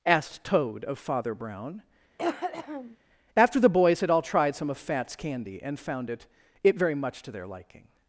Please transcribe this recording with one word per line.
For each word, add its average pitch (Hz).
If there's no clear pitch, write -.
asked -
Toad 123
of 131
Father 120
Brown, 117
after 247
the 233
boys 175
had 170
all 165
tried 147
some 147
of 135
Fat's 131
candy 120
and 143
found 127
it 117
it 196
very 170
much 139
to 131
their 92
liking. -